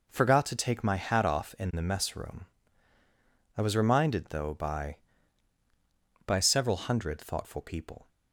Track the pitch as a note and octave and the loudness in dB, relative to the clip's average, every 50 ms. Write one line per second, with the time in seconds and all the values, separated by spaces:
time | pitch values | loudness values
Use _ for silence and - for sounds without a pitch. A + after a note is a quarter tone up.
0 | _ _ - - C3 A#2 C3+ C#3+ C#3 - B2 - - B2 A#2+ - - G#2+ G2 F#2+ | _ _ 0 2 4 6 6 4 4 0 -4 -4 0 -2 -2 0 0 0 0 0
1 | - - A#2 A2+ G#2+ F2 D2 D2+ - - - - G2 F#2 F2 E2+ E2 F2 G2 F#2+ | 0 2 2 4 4 4 2 0 -2 -6 -8 -6 -4 -4 -2 -2 -2 -2 -2 -2
2 | - - - - - - - - F2+ _ _ _ _ _ _ _ _ _ _ _ | -2 -4 -6 -8 -10 -10 -12 -14 -16 _ _ _ _ _ _ _ _ _ _ _
3 | _ _ _ _ _ _ _ _ _ _ _ - G#2+ G#2+ G2+ A2 A2 A2 B2 C#3 | _ _ _ _ _ _ _ _ _ _ _ -2 0 2 2 4 4 6 6 4
4 | D#3 D#3 A#2+ F2+ D2+ - - D#2 D2 D2+ D2+ - D#2 D2+ D2+ D2+ C#2+ D2 D#2 _ | 4 2 0 -2 -4 -4 -6 -4 -4 -4 -4 -4 -4 -4 -4 -4 -6 -6 -8 _
5 | _ _ _ _ _ _ _ _ _ _ _ _ _ _ _ _ _ _ _ _ | _ _ _ _ _ _ _ _ _ _ _ _ _ _ _ _ _ _ _ _
6 | _ _ _ _ _ - G2+ F#2+ G2 - - C#3 B2+ A#2+ G2 F2 - - A#2+ A#2 | _ _ _ _ _ 0 0 2 2 2 2 2 2 0 -2 -2 0 -2 -2 0
7 | - D#2 D2 - - - - - - - - D2+ - - - D#2+ D2+ - - - | 0 -4 -6 -8 -8 -8 -8 -8 -8 -8 -12 -12 -10 -6 -8 -8 -8 -10 -18 -18
8 | - _ _ _ _ _ | -18 _ _ _ _ _